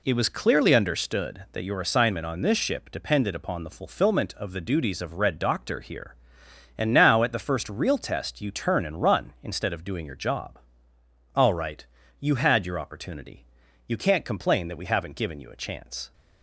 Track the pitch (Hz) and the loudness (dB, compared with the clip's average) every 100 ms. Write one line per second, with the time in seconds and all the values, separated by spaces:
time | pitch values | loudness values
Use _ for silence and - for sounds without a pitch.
0 | - 120 117 - 220 294 240 123 92 82 | 0 0 0 0 2 4 6 6 4 -2
1 | - 104 73 50 - 104 92 98 87 127 | -2 -2 -4 -8 -10 -8 -6 -4 -2 2
2 | 117 90 82 85 147 226 - 71 - 92 | 2 0 -4 -2 0 0 -2 -6 -6 -12
3 | - 147 107 82 - 87 80 - 80 - | 0 2 2 -2 -6 -6 -8 -12 -16 2
4 | 202 190 107 - 98 92 92 151 120 87 | 2 2 -2 -6 -6 -6 -2 0 0 -2
5 | 82 82 101 80 98 160 - 67 - - | -6 0 0 2 -2 -2 -4 -8 -6 -12
6 | - - - - - - - - 110 131 | -12 -18 -20 -20 -20 -20 -18 -2 2 6
7 | 170 113 120 113 - 131 - 101 196 277 | 6 6 2 -2 -2 -2 -2 -2 0 0
8 | - 80 - - 104 - - 170 78 80 | 0 -4 -4 -8 -8 -4 0 0 0 0
9 | 165 135 53 - - - 101 82 90 92 | 2 2 -2 -12 -8 -4 -2 -4 -6 -6
10 | 76 65 117 135 53 - _ _ _ _ | -6 -6 -4 -4 -8 -16 _ _ _ _
11 | _ _ _ - 123 85 78 78 - _ | _ _ _ 4 4 4 -4 -8 -18 _
12 | _ _ 143 131 151 120 87 85 73 78 | _ _ 0 2 4 4 2 -4 -6 -10
13 | - 76 65 50 - _ _ _ - 113 | -10 -10 -12 -18 -20 _ _ _ -6 0
14 | 196 185 - 104 180 127 85 80 92 107 | 2 2 0 -2 2 2 0 -8 0 0
15 | 85 73 104 73 58 52 - 85 - - | 0 -4 -4 -4 -12 -12 -10 -10 -10 -14
16 | - _ _ _ | -14 _ _ _